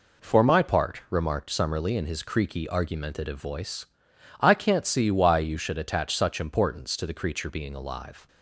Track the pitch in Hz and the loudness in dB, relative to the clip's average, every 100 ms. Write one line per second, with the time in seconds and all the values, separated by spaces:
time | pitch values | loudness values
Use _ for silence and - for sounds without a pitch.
0 | _ _ - 110 123 170 - 85 69 - | _ _ 4 6 8 4 4 2 0 -6
1 | - 90 80 73 - - 80 78 87 117 | -4 -2 0 -4 -6 -2 0 0 -2 -2
2 | 80 80 - 113 98 85 80 90 85 80 | -4 -6 -2 -2 0 -4 -2 -2 -2 -4
3 | 73 71 76 69 71 71 - - - _ | -6 -6 -8 -6 -6 -6 -8 -10 -14 _
4 | _ _ - - 156 202 - 185 - 135 | _ _ -20 2 4 4 4 0 0 0
5 | 110 95 90 82 78 78 - 80 78 85 | 2 6 6 6 2 -4 -6 -6 -4 -4
6 | 78 - 87 - 80 - 92 - - - | -2 0 -2 -2 -4 0 0 -2 -8 -6
7 | 82 80 87 - - 85 71 67 67 64 | -6 -4 -4 -4 -6 -8 -8 -8 -8 -8
8 | 65 - _ _ | -10 -18 _ _